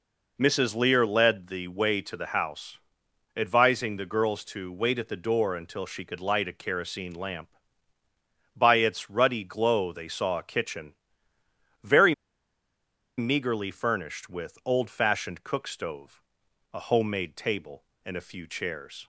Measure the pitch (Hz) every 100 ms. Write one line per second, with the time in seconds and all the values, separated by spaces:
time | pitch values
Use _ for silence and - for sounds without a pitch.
0 | _ _ _ - 139 143 123 110 123 127
1 | 113 107 117 107 90 95 90 90 107 101
2 | 95 87 85 104 80 73 - - _ _
3 | _ _ _ - 104 120 127 123 120 98
4 | 92 107 110 101 - 104 92 90 117 123
5 | 113 95 107 113 104 87 82 104 92 -
6 | 92 90 95 104 92 - - 90 85 -
7 | 90 85 95 85 82 _ _ _ _ _
8 | _ _ _ _ _ - 117 117 110 110
9 | - 101 131 120 92 107 113 113 90 82
10 | 82 - 98 85 - 120 110 - 76 _
11 | _ _ _ _ _ _ _ _ 101 147
12 | 190 151 _ _ _ _ _ _ _ _
13 | _ - 120 143 127 110 98 - 120 107
14 | 76 - - 90 80 - - 127 113 -
15 | 110 101 - 87 - 139 - - 87 73
16 | 71 _ _ _ _ _ _ - - 117
17 | 107 101 85 - - 101 76 71 _ _
18 | 104 90 - 92 80 - 92 78 69 -